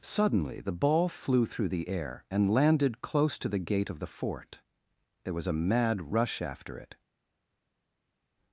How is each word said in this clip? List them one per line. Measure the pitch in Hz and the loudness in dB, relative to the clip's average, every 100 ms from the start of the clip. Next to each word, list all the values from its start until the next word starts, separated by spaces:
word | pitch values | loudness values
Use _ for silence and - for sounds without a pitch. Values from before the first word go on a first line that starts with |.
Suddenly | - - 208 104 71 57 | -2 0 4 2 0 -4
the | 98 | -4
ball | 90 143 160 175 | 0 2 4 2
flew | - - 127 | -2 2 2
through | 113 - 95 | 2 0 -2
the | 87 82 | -2 -2
air | 95 71 64 _ | -4 -4 -10 _
and | 98 98 | 2 4
landed | 113 151 156 139 117 | 4 4 4 0 -2
close | - 151 151 - | -4 0 0 -2
to | 107 | -2
the | 95 | -2
gate | 85 101 101 | 0 0 0
of | 80 | -4
the | 82 | -8
fort. | - 117 73 - - _ _ _ _ _ _ | -6 -6 -6 -10 -20 _ _ _ _ _ _
There | 98 | -6
was | 82 | -4
a | 82 | -2
mad | 78 85 120 117 107 76 | 0 2 2 2 0 -2
rush | 107 117 - | 0 0 -2
after | 76 65 - 62 | -6 -8 -12 -12
it. | 60 - _ _ _ _ _ _ _ _ _ _ _ _ _ _ _ | -14 -20 _ _ _ _ _ _ _ _ _ _ _ _ _ _ _